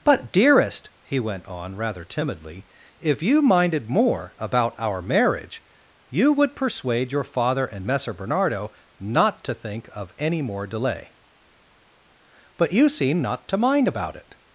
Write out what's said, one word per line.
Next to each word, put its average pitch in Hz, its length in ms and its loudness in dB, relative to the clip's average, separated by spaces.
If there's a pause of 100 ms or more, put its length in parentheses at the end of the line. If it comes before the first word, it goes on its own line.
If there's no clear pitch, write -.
"But, 262 280 2
dearest," 208 580 4 (140)
he 139 160 -2
went 104 260 -4
on, 92 300 -10
rather 104 280 -6
timidly, 92 640 -8 (320)
"if 156 220 -2
you 262 200 2
minded 175 480 2
more 135 500 0
about 117 400 0
our 104 220 -2
marriage, 123 640 0 (460)
you 233 240 2
would 285 220 2
persuade 127 560 -2
your 139 120 -2
father 127 420 0
and 98 200 -10
Messer 127 280 -2
Bernardo 110 580 -2 (280)
not 139 440 0
to 127 100 -4
think 107 420 -8
of 101 220 -10
any 160 240 -2
more 101 240 -4
delay. 110 480 -4 (1400)
But 165 160 0
you 277 160 4
seem 151 320 0
not 117 280 -4
to 196 80 -2
mind 254 320 2
about 98 280 -6
it." - 200 -20 (180)